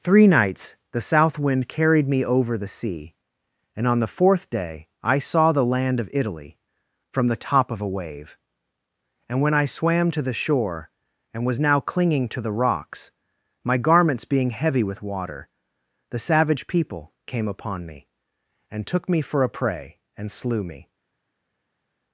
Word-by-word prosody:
Three 205 Hz, +4 st, +8 dB
nights 105 Hz, -, +3 dB, 0.2 s
the 120 Hz, -, -2 dB
south 155 Hz, +3 st, +4 dB
wind 135 Hz, -4 st, 0 dB
carried 160 Hz, -2 st, +3 dB
me 135 Hz, -2 st, +1 dB
over 125 Hz, -2 st, +1 dB
the 100 Hz, -1 st, -7 dB
sea, 85 Hz, -8 st, -5 dB, 0.6 s
and 115 Hz, +4 st, -2 dB
on 120 Hz, 0 st, +3 dB
the 115 Hz, -, -2 dB
fourth 185 Hz, 0 st, +3 dB
day 80 Hz, -8 st, -6 dB, 0.2 s
I 130 Hz, +4 st, +3 dB
saw 160 Hz, +3 st, +3 dB
the 140 Hz, -5 st, +2 dB
land 125 Hz, 0 st, 0 dB
of 110 Hz, -, -5 dB
Italy 100 Hz, -, -5 dB, 0.5 s
from 130 Hz, -2 st, +1 dB
the 120 Hz, -, +1 dB
top 135 Hz, +1 st, +1 dB
of 115 Hz, -4 st, -6 dB
a 105 Hz, -, -3 dB
wave. 80 Hz, -6 st, -9 dB, 0.9 s
And 130 Hz, +2 st, -1 dB
when 150 Hz, +1 st, +2 dB
I 145 Hz, -1 st, +4 dB
swam 170 Hz, +4 st, +1 dB
to 155 Hz, -2 st, -3 dB
the 130 Hz, -1 st, -3 dB
shore, 115 Hz, -, -2 dB, 0.5 s
and 115 Hz, +1 st, -4 dB
was 125 Hz, -1 st, -1 dB
now 145 Hz, -1 st, +4 dB
clinging 150 Hz, -6 st, 0 dB
to 130 Hz, -, -6 dB
the 110 Hz, -1 st, -4 dB
rocks, 110 Hz, -8 st, -2 dB, 0.5 s
my 125 Hz, +1 st, +1 dB
garments 160 Hz, -2 st, +4 dB
being 135 Hz, -3 st, +1 dB
heavy 130 Hz, +2 st, 0 dB
with 100 Hz, +1 st, -5 dB
water, 95 Hz, -3 st, -8 dB, 0.6 s
the 120 Hz, -, -3 dB
savage 155 Hz, -3 st, +2 dB
people 115 Hz, -, -3 dB, 0.2 s
came 115 Hz, -4 st, -4 dB
upon 100 Hz, -3 st, -7 dB
me, 75 Hz, -4 st, -17 dB, 0.6 s
and 105 Hz, -1 st, -7 dB
took 180 Hz, -1 st, -2 dB
me 175 Hz, -3 st, +1 dB
for 140 Hz, -1 st, 0 dB
a 125 Hz, -, +1 dB
prey, -, -, -5 dB, 0.2 s
and 105 Hz, 0 st, -7 dB
slew 115 Hz, -2 st, -2 dB
me. 85 Hz, -3 st, -13 dB
125 Hz, 170 wpm, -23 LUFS, 105-150 Hz, 0.9 s, Three